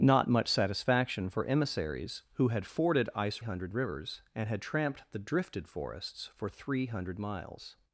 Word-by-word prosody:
Not 135 0 +9
much 120 -1 +5
satisfaction 105 0 +3
for 95 - -1
emissaries 135 - 0
who 130 - +4
had 110 -5 -1
forded 155 - +3
ice 105 +1 -1
hundred 95 -5 -5
rivers 130 +1 -3
and 110 0 -2
had 105 -3 -2
tramped 150 +1 -1
the 110 - -4
drifted 160 - -2
forests - - -7
for - - -4
three 130 -2 -2
hundred 95 -6 -5
miles. 105 -4 -7
115 Hz, 160 wpm, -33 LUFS, 100-135 Hz, -, Not